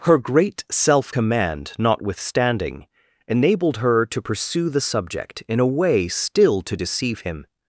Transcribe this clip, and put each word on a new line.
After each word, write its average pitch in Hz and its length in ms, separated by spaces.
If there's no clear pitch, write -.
Her 165 120
great 139 540
self - 420
command, 104 680
notwithstanding, 104 1040
enabled 151 520
her 117 260
to 113 160
pursue 170 480
the 139 100
subject - 720
in 113 100
a 127 60
way 131 420
still 120 560
to - 140
deceive 101 460
him. 78 260